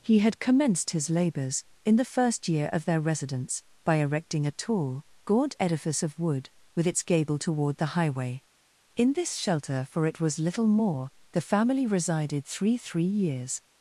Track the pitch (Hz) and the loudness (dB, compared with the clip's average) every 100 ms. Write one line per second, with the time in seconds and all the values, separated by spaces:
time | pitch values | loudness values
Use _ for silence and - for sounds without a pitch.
0 | - 214 220 - - 254 294 175 - 165 | 6 6 6 0 2 4 4 0 -2 -4
1 | 147 165 175 147 131 - - - - 220 | -2 0 0 -2 -4 -6 -10 -6 2 2
2 | 262 - 247 233 - 156 147 - 156 160 | 2 0 0 0 -2 0 0 -2 0 0
3 | 156 156 139 131 143 - - - - 156 | 0 -2 -4 -6 -6 -8 -10 -6 0 2
4 | 147 151 - 156 147 - - 214 139 131 | 2 -2 -2 -2 -2 -4 -4 -2 -2 -6
5 | - - - 214 285 - 185 165 165 147 | -12 -16 0 0 0 -2 -2 0 -2 -2
6 | 160 156 170 135 - - - - 170 170 | -4 -2 -2 -2 -6 -20 -6 -2 0 -2
7 | - 170 151 147 - 156 143 143 151 175 | 0 2 2 -2 -2 0 0 0 -2 0
8 | 160 131 127 127 _ _ _ _ _ - | 0 0 -4 -8 _ _ _ _ _ 2
9 | 247 285 339 - - 160 - 135 131 170 | 2 2 -4 -4 0 0 0 -4 -2 0
10 | 160 - 160 147 160 233 226 214 220 135 | 0 0 -2 0 -2 2 2 4 2 -2
11 | 131 - - 175 - 208 233 269 247 196 | -6 -14 -6 -4 0 0 2 0 0 0
12 | 170 160 151 147 - - 202 240 - 170 | 0 -2 0 -4 -6 -2 0 0 -2 -2
13 | 175 208 180 131 127 - _ _ | 0 0 -2 -2 -6 -10 _ _